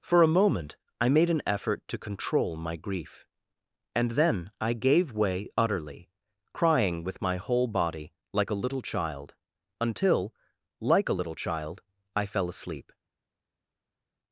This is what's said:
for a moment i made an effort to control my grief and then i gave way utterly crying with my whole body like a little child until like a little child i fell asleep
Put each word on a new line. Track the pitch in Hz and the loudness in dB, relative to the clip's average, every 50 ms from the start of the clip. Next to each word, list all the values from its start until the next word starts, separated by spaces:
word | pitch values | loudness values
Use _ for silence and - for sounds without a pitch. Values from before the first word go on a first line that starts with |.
for | _ - 175 175 165 | _ 4 6 6 6
a | 160 160 | 6 6
moment | 180 208 202 131 90 76 73 - _ _ _ _ _ | 4 4 4 2 0 -2 -6 -14 _ _ _ _ _
i | 117 123 | 2 4
made | 139 156 170 165 | 4 4 4 4
an | 165 147 - | 2 0 0
effort | - 104 98 - 113 104 98 _ | -2 -2 -2 0 -2 -2 -2 _
to | - - | -8 -8
control | 104 - 107 101 - - - - 143 117 92 80 | -8 -6 -8 -6 -6 -4 0 0 0 0 0 -2
my | 80 82 82 85 | -4 -4 -4 -6
grief | 80 - 101 98 90 76 - - - _ _ _ _ _ _ _ _ _ _ _ _ _ _ _ | -6 -4 -4 -4 -4 -6 -8 -16 -20 _ _ _ _ _ _ _ _ _ _ _ _ _ _ _
and | 117 120 117 | -2 0 0
then | 117 131 160 170 120 92 87 98 _ _ | 2 2 2 2 2 -2 -4 -8 _ _
i | 107 117 120 | -2 -2 -2
gave | 113 110 131 139 170 185 143 | 0 2 4 4 4 2 0
way | 110 107 107 95 92 92 107 - _ | 0 0 2 2 2 -2 -4 -4 _
utterly | - 113 101 104 87 76 76 73 90 87 _ _ _ _ _ _ _ _ _ | 0 0 2 0 -2 -4 -8 -12 -14 -18 _ _ _ _ _ _ _ _ _
crying | - - 170 165 160 131 110 110 87 85 | -4 0 2 2 4 4 2 2 0 -2
with | 82 90 - - | -4 -6 -6 -2
my | 107 92 92 | -2 -2 -2
whole | 90 - - 123 123 127 | -2 -2 0 0 0 0
body | 120 101 95 87 85 80 80 76 - _ _ _ _ | 0 0 0 0 0 -2 -6 -12 -12 _ _ _ _
like | - 104 101 - | -2 -2 0 0
a | 107 101 | -2 -2
little | 101 127 135 135 | -2 -2 -4 -4
child | - - - 98 85 80 73 69 73 - _ _ _ _ _ _ _ _ _ _ | -6 -4 -4 -2 -2 -2 -4 -8 -10 -14 _ _ _ _ _ _ _ _ _ _
until | 117 117 107 - 190 196 156 101 92 110 _ _ _ _ _ _ _ _ _ _ | -2 -2 0 0 2 2 2 2 0 -4 _ _ _ _ _ _ _ _ _ _
like | 110 120 160 196 202 - | 0 2 2 2 2 0
a | 110 | -2
little | 90 90 82 80 | -2 -2 -4 -6
child | - - 101 82 80 78 78 95 - _ _ _ _ _ _ _ | -6 -4 -4 -4 -4 -4 -8 -10 -12 _ _ _ _ _ _ _
i | 104 104 | -4 -4
fell | 101 - 107 90 | -2 -2 -2 -2
asleep | 87 - - - 95 80 71 - _ _ _ _ _ _ _ _ _ _ _ _ _ _ _ _ _ _ _ _ _ _ _ _ _ _ _ _ _ | -2 -4 -6 -6 -8 -8 -10 -10 _ _ _ _ _ _ _ _ _ _ _ _ _ _ _ _ _ _ _ _ _ _ _ _ _ _ _ _ _